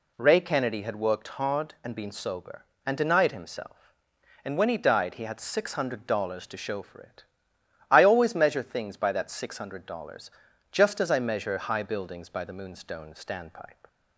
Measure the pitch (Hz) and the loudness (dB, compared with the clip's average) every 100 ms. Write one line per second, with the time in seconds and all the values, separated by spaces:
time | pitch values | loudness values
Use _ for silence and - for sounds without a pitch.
0 | _ - 127 175 180 151 120 107 104 107 | _ 2 6 6 4 0 0 -2 -8 -2
1 | 110 107 - - 139 143 156 - - 110 | 0 0 -4 -4 -2 -2 -4 -10 -10 -8
2 | 104 - 113 90 - - _ _ - 139 | -8 -8 -6 -6 -10 -18 _ _ -6 -2
3 | 151 175 170 107 85 - - _ _ _ | 2 4 2 -2 -12 -12 -12 _ _ _
4 | _ _ _ - 135 147 220 226 139 110 | _ _ _ -12 -6 0 0 2 2 2
5 | 90 - 110 113 - - - - 131 117 | 0 -6 -10 -8 -6 -6 -6 -4 -4 -6
6 | 101 107 92 90 - 98 - 101 - - | -2 -2 0 -8 -12 -12 -8 -8 -8 -20
7 | - - _ _ _ _ _ _ _ 143 | -20 -20 _ _ _ _ _ _ _ 8
8 | 190 233 240 233 151 147 117 127 104 98 | 10 8 4 4 4 4 -4 -6 -8 -2
9 | 101 98 - - 123 - 101 95 - 85 | 0 0 -4 -8 -10 -10 -12 -12 -12 -12
10 | 76 - - _ _ _ _ - 202 202 | -12 -16 -20 _ _ _ _ 4 4 4
11 | 170 143 120 107 104 98 - 110 101 107 | 0 2 0 -2 -2 -4 -2 -4 -2 -6
12 | 90 87 85 92 90 95 95 90 - 82 | -6 -12 -10 -10 -8 -10 -12 -14 -12 -12
13 | 78 78 - 95 82 - - - - _ | -12 -16 -10 -8 -10 -16 -20 -20 -20 _
14 | _ | _